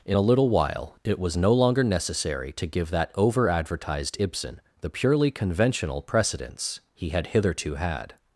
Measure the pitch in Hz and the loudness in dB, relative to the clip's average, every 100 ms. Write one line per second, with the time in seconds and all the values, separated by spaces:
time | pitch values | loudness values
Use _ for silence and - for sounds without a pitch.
0 | - 101 101 127 135 95 73 - 62 _ | 2 2 4 4 4 4 2 -2 -10 _
1 | 113 101 90 82 92 123 127 127 123 90 | -4 -2 -2 2 4 4 4 4 2 0
2 | - 85 82 69 65 - 87 90 82 85 | -2 -4 -4 -4 -8 -8 -4 -4 -2 -2
3 | 80 - 110 123 110 85 80 82 - 73 | -2 2 2 4 2 0 -2 -6 -4 -4
4 | 73 - 98 - 64 95 _ _ - - | -4 -4 -4 -4 -10 -12 _ _ -10 -2
5 | 127 147 143 - 98 85 120 - 80 69 | 0 2 2 0 -2 2 2 2 -4 -6
6 | - 113 104 - 62 - - - _ _ | 0 0 0 -4 -10 -10 -10 -10 _ _
7 | 85 87 80 - 98 80 78 73 87 71 | -4 -4 0 2 2 -2 -6 -4 -4 -6
8 | - - _ | -10 -18 _